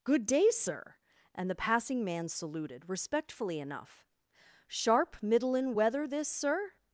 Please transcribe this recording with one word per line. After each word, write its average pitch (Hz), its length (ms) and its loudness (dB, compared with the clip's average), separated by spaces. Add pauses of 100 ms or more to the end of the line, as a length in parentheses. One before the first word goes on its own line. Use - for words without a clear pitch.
"Good 254 220 2
day, 294 240 6
sir," - 460 -4 (400)
and 185 140 -2
the 180 60 0
passing 233 480 0
man 170 240 -2
saluted, 156 640 -8
respectfully 190 680 -4
enough. 139 460 -10 (640)
"Sharp, 240 540 2
middlin' 254 540 2
weather, 233 340 2
this, 294 200 -4
sir?" 349 440 -2 (220)